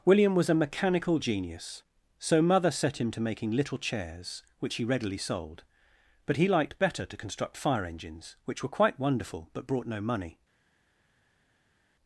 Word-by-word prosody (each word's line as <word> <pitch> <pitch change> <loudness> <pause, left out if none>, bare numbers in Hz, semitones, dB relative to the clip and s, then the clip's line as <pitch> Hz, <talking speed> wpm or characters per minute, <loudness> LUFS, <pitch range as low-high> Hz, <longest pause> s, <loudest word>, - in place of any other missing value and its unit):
William 195 +1 +8
was 175 -2 +3
a 165 - +6
mechanical 170 +1 +2
genius, 95 -10 -5 0.3
so 165 -2 +4
mother 180 +1 +5
set 145 +1 -1
him 120 -3 0
to 115 - -6
making 115 0 -3
little 140 +3 0
chairs, 90 -9 -6 0.2
which - - -3
he 120 - -2
readily 110 -6 -1
sold, 80 -4 -6 0.6
but 150 - 0
he 175 +4 +5
liked 190 -3 +2
better 190 -4 +1
to - - -14
construct - - -7
fire - - 0
engines, 80 -1 -12
which - - -6
were - - -3
quite - - +3
wonderful 120 - -2
but - - -9
brought 130 -3 -2
no 110 -3 -6
money. 100 -7 -4
125 Hz, 165 wpm, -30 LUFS, -, 0.6 s, William